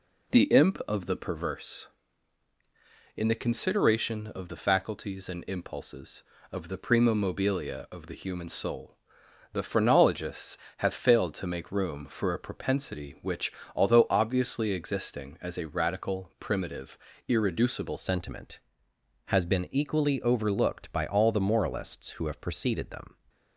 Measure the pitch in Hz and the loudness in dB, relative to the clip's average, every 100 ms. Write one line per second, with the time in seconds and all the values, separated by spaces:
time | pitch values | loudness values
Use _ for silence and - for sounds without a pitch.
0 | _ _ _ 123 104 123 175 196 - 107 | _ _ _ 4 8 8 6 2 -4 -4
1 | 90 90 - 80 80 71 - - - _ | -2 -4 -4 -4 -4 -4 -8 -10 -12 _
2 | _ _ _ _ _ _ _ _ _ _ | _ _ _ _ _ _ _ _ _ _
3 | _ - 110 113 120 117 - 202 127 110 | _ -2 0 2 0 0 0 4 4 4
4 | - 107 107 - 87 82 - 95 - 104 | 0 -4 -6 -8 -8 -4 2 2 0 -8
5 | 104 95 - 87 - 95 - 71 - 67 | -6 -8 -8 -8 -6 -8 -6 -6 -6 -8
6 | 67 - _ _ - 95 82 92 - 117 | -10 -10 _ _ -10 -10 -6 -10 2 4
7 | 120 107 98 85 98 95 71 67 - 87 | 4 2 0 0 0 0 -4 -8 -10 -14
8 | 80 - 92 90 85 - 90 69 65 _ | -12 -8 -6 -6 -6 -4 -4 -6 -12 _
9 | _ _ _ - - 104 - 113 110 147 | _ _ _ -20 -6 -6 0 2 4 6
10 | 135 78 78 - - - - - 98 - | 6 4 -6 -6 -8 -10 -14 -2 -2 2
11 | - 117 87 - 90 87 - 101 92 73 | 4 4 4 -4 -4 -4 -4 -2 -2 -4
12 | 71 - 95 87 - - - 139 - 73 | -10 -4 -2 -2 -6 -6 -2 -2 -2 -8
13 | 71 - 95 85 - - - - 98 117 | -10 -8 -6 -2 -4 -6 -10 0 6 6
14 | 113 101 113 127 123 - 110 92 - 98 | 6 2 2 0 0 -2 -2 -2 -2 -4
15 | - 71 69 - 90 87 80 85 82 90 | -2 -6 -12 -8 -6 -6 -4 0 -2 -2
16 | - 95 92 _ - 101 87 71 67 - | -4 -6 -6 _ -2 -2 -2 -6 -10 -18
17 | - - - 117 104 85 120 - 80 76 | -20 -18 0 2 2 2 0 0 -4 -2
18 | - 92 69 55 - - _ _ _ _ | 0 -2 -4 -10 -10 -12 _ _ _ _
19 | _ _ - 98 87 92 90 135 147 156 | _ _ 0 0 2 0 0 -2 0 0
20 | 147 139 120 120 107 101 113 - - 80 | 0 0 0 2 0 2 0 -2 -6 -4
21 | 78 101 113 104 98 110 131 123 - - | 0 2 4 4 2 2 2 -2 -6 -4
22 | - - 78 71 - - - 80 - - | -4 -2 -4 -4 -6 -2 0 0 -4 -10
23 | - _ _ _ _ | -14 _ _ _ _